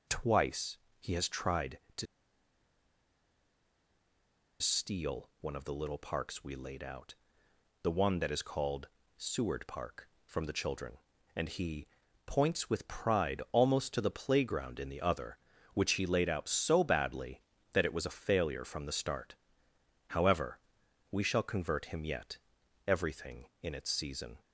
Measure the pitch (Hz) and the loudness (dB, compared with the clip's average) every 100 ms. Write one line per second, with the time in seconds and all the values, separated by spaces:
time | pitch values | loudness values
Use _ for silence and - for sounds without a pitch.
0 | _ - 120 104 69 - - - _ _ | _ -2 4 6 4 -2 -8 -10 _ _
1 | - 85 - - - 85 69 - _ - | -4 -2 -2 0 0 0 -2 -8 _ -12
2 | - _ _ _ _ _ _ _ _ _ | -12 _ _ _ _ _ _ _ _ _
3 | _ _ _ _ _ _ _ _ _ _ | _ _ _ _ _ _ _ _ _ _
4 | _ _ _ _ _ _ - - - 95 | _ _ _ _ _ _ -2 -2 -2 -2
5 | 73 65 - _ 78 71 69 71 76 71 | -2 -4 -8 _ -6 -6 -6 -4 -4 -6
6 | - 73 - - 71 67 65 67 67 65 | -4 -4 -4 -8 -8 -8 -10 -10 -10 -10
7 | - - _ _ _ _ _ _ 87 82 | -14 -20 _ _ _ _ _ _ 0 4
8 | 101 90 78 73 - - 71 71 - _ | 4 4 0 -2 -4 -2 0 -2 -8 _
9 | _ _ - - 107 65 - - 60 - | _ _ -4 0 0 0 -4 -8 -10 -12
10 | - _ _ - 76 - 76 67 62 60 | -20 _ _ -4 -2 -2 -2 -4 -8 -12
11 | _ _ _ 98 85 - 87 76 - _ | _ _ _ -6 -4 -2 -4 -4 -10 _
12 | _ _ - - 151 170 - 107 - - | _ _ -2 2 2 0 -4 -4 -4 -4
13 | - 110 76 69 - 117 131 135 - - | 2 2 2 -2 2 6 6 6 2 0
14 | 104 - - 139 123 80 65 62 67 69 | 0 -2 2 2 4 -2 -4 -8 -8 -2
15 | 87 71 58 - _ _ - - 95 - | 0 0 -2 -12 _ _ -4 2 2 2
16 | 95 90 85 76 - - - 170 160 80 | 4 4 4 0 -2 -2 4 4 6 4
17 | 67 67 64 65 _ _ _ 95 82 78 | 2 -2 -8 -10 _ _ _ 2 2 0
18 | - - - 95 80 64 62 - 73 - | -4 -6 2 4 4 -2 -6 -6 -4 -4
19 | - 67 - - _ _ _ _ _ _ | -2 -4 -6 -20 _ _ _ _ _ _
20 | _ - 92 85 64 - _ _ _ _ | _ 4 6 6 0 -8 _ _ _ _
21 | _ 95 101 120 - 101 85 73 - 82 | _ -2 2 0 0 -2 0 -2 -2 -6
22 | 78 65 - - _ _ _ _ - 92 | -4 -4 -6 -18 _ _ _ _ 2 2
23 | 85 - 69 60 - _ 85 67 - - | 2 -4 -12 -12 -16 _ -8 -6 -4 -4
24 | 73 67 60 58 _ | -4 -8 -10 -12 _